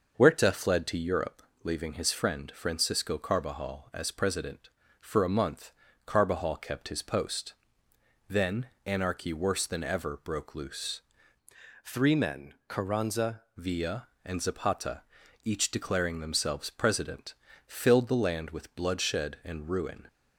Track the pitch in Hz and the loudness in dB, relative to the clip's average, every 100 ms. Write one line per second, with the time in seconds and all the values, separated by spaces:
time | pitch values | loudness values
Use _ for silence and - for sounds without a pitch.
0 | _ - 135 160 104 - - 87 80 85 | _ 8 8 8 2 4 2 2 2 -4
1 | 82 90 - - - _ 82 82 82 76 | 0 0 0 -8 -20 _ -4 -4 -4 -2
2 | 82 - 107 73 67 - 87 82 - - | -2 0 -2 -2 -8 -6 -4 0 0 0
3 | - 78 - 95 76 71 65 69 - - | -2 -6 0 0 0 -6 -8 -8 -12 -8
4 | 82 - 98 87 71 64 - _ _ _ | -8 -2 -2 0 -6 -12 -20 _ _ _
5 | - 110 90 104 90 - - _ _ _ | 0 2 4 2 0 -2 -18 _ _ _
6 | - 107 98 85 82 76 - 73 - - | 2 4 4 2 0 -4 -6 -8 -6 -8
7 | - 104 - - - - _ _ _ _ | -2 -2 0 -6 -8 -20 _ _ _ _
8 | _ _ _ 98 92 107 127 _ - 98 | _ _ _ 0 2 -2 -6 _ -4 0
9 | 92 87 87 78 95 92 - 85 73 90 | 0 -2 -6 0 0 0 -2 -4 -2 -2
10 | 76 71 - 76 - 82 67 - - - | -4 -6 -4 -6 -6 -10 -8 -8 -8 -8
11 | _ _ _ _ - - - - - 120 | _ _ _ _ -20 -20 -20 -20 -8 2
12 | 139 156 92 69 71 - _ - 98 107 | 4 4 2 -2 -12 -20 _ -4 0 0
13 | 110 113 113 107 _ - 90 85 82 110 | 0 0 -2 -4 _ -8 -4 -2 -2 -4
14 | - _ - 90 - - 104 92 - - | -10 _ -8 -4 -4 0 -2 0 -4 -8
15 | _ - - _ 113 104 - 113 - 92 | _ -20 -20 _ -4 -2 -2 -2 -2 0
16 | 87 82 78 80 80 73 - - 117 104 | 0 -2 -4 -2 -2 -4 -8 0 2 2
17 | 82 - - - _ - _ - 127 123 | -4 -8 -14 -18 _ -20 _ 0 6 6
18 | 117 127 98 82 80 80 - - 87 92 | 6 2 2 0 -4 -10 -10 -2 0 0
19 | - 92 73 - - 80 76 92 76 - | 0 0 -2 -6 -10 -8 -2 -2 -2 -8
20 | - _ _ | -18 _ _